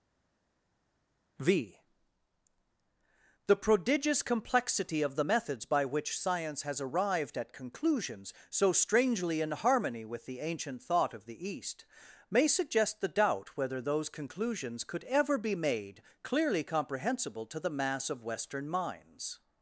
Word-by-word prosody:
V -, -, +2 dB, 1.7 s
The 200 Hz, -, +7 dB
prodigious 255 Hz, -, +3 dB
complexity 235 Hz, -8 st, +1 dB
of 140 Hz, -2 st, -1 dB
the 150 Hz, -, +2 dB
methods 145 Hz, -, 0 dB
by 145 Hz, 0 st, +2 dB
which 150 Hz, +2 st, -2 dB
Science 165 Hz, -6 st, -1 dB
has 145 Hz, -1 st, -4 dB
arrived 160 Hz, -, -1 dB
at 115 Hz, -, -6 dB
conclusions 135 Hz, -, -3 dB, 0.2 s
so 195 Hz, -1 st, +4 dB
strangely 200 Hz, -5 st, +4 dB
in 155 Hz, -1 st, -1 dB
harmony 150 Hz, -, +2 dB
with 115 Hz, +2 st, -9 dB
the 130 Hz, -1 st, -8 dB
ancient 150 Hz, -5 st, -5 dB
thought 175 Hz, -7 st, +2 dB
of 105 Hz, -4 st, -13 dB
the 120 Hz, -, -9 dB
East, 200 Hz, -, -7 dB, 0.4 s
may -, -, +6 dB
suggest 225 Hz, -, +3 dB
the 195 Hz, -, 0 dB
doubt 205 Hz, -, +1 dB
whether 130 Hz, -2 st, -2 dB
those 150 Hz, +4 st, -1 dB
conclusions 150 Hz, -, -5 dB
could 170 Hz, -, -7 dB
ever 285 Hz, +1 st, +3 dB
be 220 Hz, -2 st, -1 dB
made 110 Hz, -, -2 dB, 0.2 s
clearly 290 Hz, -, +1 dB
comprehensible 155 Hz, -, -2 dB
to 160 Hz, -, -7 dB
the 180 Hz, +3 st, -2 dB
mass 135 Hz, -1 st, -1 dB
of 125 Hz, -7 st, -6 dB
Western 140 Hz, +5 st, -5 dB
minds. 170 Hz, -, -5 dB
160 Hz, 135 wpm, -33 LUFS, 135-215 Hz, 1.7 s, The